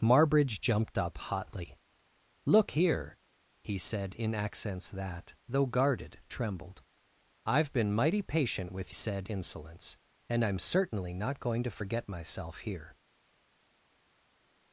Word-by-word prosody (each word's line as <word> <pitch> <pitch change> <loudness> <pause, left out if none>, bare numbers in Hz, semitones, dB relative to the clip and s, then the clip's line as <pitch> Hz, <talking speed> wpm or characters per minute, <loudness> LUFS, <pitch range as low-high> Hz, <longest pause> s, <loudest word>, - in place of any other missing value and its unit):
Marbridge 135 0 +6
jumped 110 -1 +1
up - - -1
hotly. 85 -3 -6 0.7
"Look 215 0 +6
here!" 165 +2 +1 0.4
he 100 - -3
said 95 +1 +1
in 110 -1 -1
accents 105 -3 -2
that, 95 -3 -8
though 135 +2 +2
guarded, 130 +2 +1
trembled, 95 -6 -5 0.6
"I've 150 +1 +3
been 110 -5 +2
mighty 155 - +3
patient 120 - 0
with 95 0 -5
said 100 -3 +1
insolence, 85 -5 -5 0.3
and 120 0 +1
I'm 100 -4 +1
certainly 105 - +2
not 110 +10 -3
going 120 0 0
to 120 -5 -5
forget 115 +3 -3
myself 85 -4 -4
here. - - -8
110 Hz, 120 wpm, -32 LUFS, 95-130 Hz, 0.7 s, Marbridge